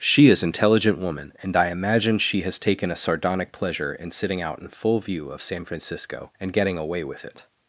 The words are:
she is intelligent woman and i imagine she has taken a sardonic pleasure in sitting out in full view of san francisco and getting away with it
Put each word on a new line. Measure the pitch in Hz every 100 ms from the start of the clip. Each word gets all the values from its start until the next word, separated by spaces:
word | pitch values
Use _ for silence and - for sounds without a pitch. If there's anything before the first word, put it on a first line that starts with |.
she | - - 143
is | 95
intelligent | 85 - 107 110 110 87
woman | 92 73 71 -
and | 98
i | 90 87
imagine | 87 98 113 107 107
she | - 101
has | 90 -
taken | - 98 95
a |
sardonic | 85 - 80 90 92 87
pleasure | - 92 82 73
in | - 85
sitting | - 98 92
out | 82 71
in | -
full | - 110 113
view | 101 87 71
of | 71
san | - 87 85
francisco | 82 - 82 - 65 67 _
and | 95
getting | 95 98 87
away | 78 87
with | 71 69 -
it | - - _